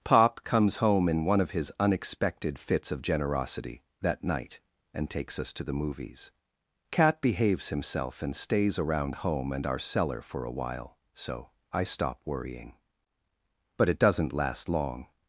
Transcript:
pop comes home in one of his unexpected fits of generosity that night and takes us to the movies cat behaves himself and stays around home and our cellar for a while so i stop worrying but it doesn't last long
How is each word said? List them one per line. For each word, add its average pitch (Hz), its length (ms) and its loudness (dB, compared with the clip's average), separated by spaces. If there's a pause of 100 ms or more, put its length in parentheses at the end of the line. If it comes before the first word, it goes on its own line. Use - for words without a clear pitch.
pop 117 400 6
comes 107 340 4
home 101 300 4
in 80 180 2
one 98 140 4
of 90 120 0
his 82 280 -2
unexpected 92 760 0
fits - 340 -2
of 69 120 -4
generosity 69 800 -2 (200)
that - 220 -2
night 71 360 -4 (340)
and 78 160 -4
takes - 280 -6
us 67 160 -6
to - 100 -8
the 69 100 -4
movies 69 580 -6 (580)
cat 156 320 2
behaves 104 480 2
himself 69 520 -4
and 69 140 -4
stays 104 440 0
around 73 360 0
home 69 360 -2
and 67 140 -4
our 67 120 -2
cellar 69 440 -2
for 65 220 -8
a 60 80 -6
while 62 460 -6 (160)
so - 360 -8 (220)
i 90 120 0
stop 67 420 -2
worrying 62 480 -8 (1040)
but 95 120 4
it 85 100 0
doesn't 87 340 4
last 69 340 -2
long 69 400 -2 (200)